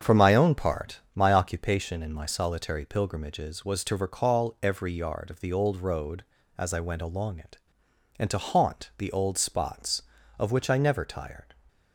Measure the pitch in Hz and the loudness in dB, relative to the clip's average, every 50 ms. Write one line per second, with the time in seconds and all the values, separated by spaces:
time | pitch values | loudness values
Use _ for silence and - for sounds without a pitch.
0 | - - 117 107 101 98 104 120 160 175 143 - - 80 67 - - - - - | 6 6 8 8 10 10 10 8 8 6 4 2 0 -2 -2 -2 -8 -12 -14 -20
1 | _ _ _ 101 98 95 98 95 92 - - - - - 101 98 - - 87 82 | _ _ _ 2 4 6 6 6 4 2 -6 -6 -2 0 0 0 -2 -6 -8 -8
2 | 80 78 76 76 76 73 - - 90 87 85 80 - - 80 76 71 _ - 104 | -6 -8 -8 -8 -6 -6 -4 -2 -2 -2 -2 -4 -6 -6 -6 -6 -6 _ -2 -2
3 | 101 90 - 78 76 73 - - 76 78 85 - - 101 98 90 - - 107 92 | -2 -2 -4 -8 -8 -8 -10 -10 -10 -10 -10 -10 -6 -4 -4 -4 -2 -4 -2 -2
4 | 98 92 - - 131 123 123 117 117 117 - _ - 98 95 - 98 90 87 85 | -2 -4 -2 0 2 2 2 2 0 -2 -4 _ -2 -2 -2 -2 -4 -6 -4 -4
5 | 85 80 78 - - 90 85 - - 90 87 95 104 104 98 92 90 95 85 78 | -4 -4 -6 -8 -10 -12 -12 -8 -6 -2 0 2 2 0 0 -2 -2 -2 -2 -2
6 | 76 76 85 95 - _ _ _ _ _ _ - 90 87 87 85 82 87 85 85 | -4 -6 -8 -10 -14 _ _ _ _ _ _ -6 -6 -4 -4 -4 -4 -4 -6 -6
7 | 85 85 85 95 104 110 92 80 - - - _ _ _ _ _ _ _ _ _ | -6 -6 -6 -6 -6 -6 -6 -10 -14 -18 -20 _ _ _ _ _ _ _ _ _
8 | _ _ _ - 107 104 - 98 - - - 180 143 80 - - - - _ - | _ _ _ -6 -4 -2 -2 -4 -4 2 2 2 2 2 -2 -8 -18 -20 _ -8
9 | 101 92 - 95 98 98 92 - - - _ 90 76 69 - - - - - - | -8 -4 -2 -2 -2 0 0 -2 -4 -2 _ -4 -4 -4 -6 -10 -6 -6 -6 -6
10 | - _ _ _ _ - - - 113 104 123 127 - - 131 131 143 147 139 - | -8 _ _ _ _ -20 -6 -4 -2 0 0 0 2 2 2 2 2 2 2 0
11 | 78 - - - - - - - - _ - _ _ _ _ _ _ _ | -4 -8 -10 -12 -12 -12 -14 -18 -20 _ -20 _ _ _ _ _ _ _